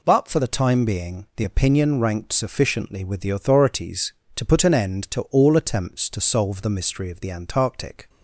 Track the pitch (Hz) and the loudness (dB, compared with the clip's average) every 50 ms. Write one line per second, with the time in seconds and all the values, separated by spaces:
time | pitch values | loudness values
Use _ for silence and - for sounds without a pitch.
0 | _ 160 190 247 - - - 160 127 120 - - 135 127 123 123 120 110 101 90 | _ 4 4 4 2 -2 -2 -2 -2 -2 0 0 2 2 4 2 2 0 -2 -4
1 | 87 87 90 92 101 _ _ - 110 95 - - 135 135 139 147 147 147 147 127 | -6 -8 -10 -12 -14 _ _ -4 -4 0 2 2 4 4 4 4 2 2 0 0
2 | 113 113 107 104 - _ - - 110 98 - - 139 - - 113 101 - 101 95 | 0 0 0 -2 -4 _ -6 -6 -6 -6 0 0 0 0 0 -4 -6 -6 -8 -8
3 | 95 90 101 95 - 98 98 98 - - 135 143 139 127 - - - 85 87 - | -6 -6 -6 -4 -2 -4 -4 -2 2 4 4 4 4 2 0 -4 -10 -8 -6 -8
4 | - - _ _ _ _ - - 110 - 156 160 - 180 165 123 101 95 95 98 | -8 -8 _ _ _ _ -12 -6 2 2 2 4 4 4 4 2 0 -2 -4 -6
5 | 98 _ - 123 - - - 135 135 147 156 160 - - - 101 90 - - - | -6 _ -6 -8 -6 0 4 4 6 6 4 4 2 0 -2 -2 -4 -4 -8 -10
6 | - - - 107 - - - 117 104 98 101 95 98 110 104 92 87 - - - | -10 -8 -6 -6 -4 -2 0 0 0 0 -4 -4 -4 -4 -4 -2 -4 -8 -8 -8
7 | 95 90 87 - - 95 90 87 87 - - 135 131 123 _ - - - - - | -10 -10 -8 -10 -10 -10 -8 -10 -10 -4 0 0 0 0 _ -8 -14 -14 -14 -18
8 | - _ _ _ | -20 _ _ _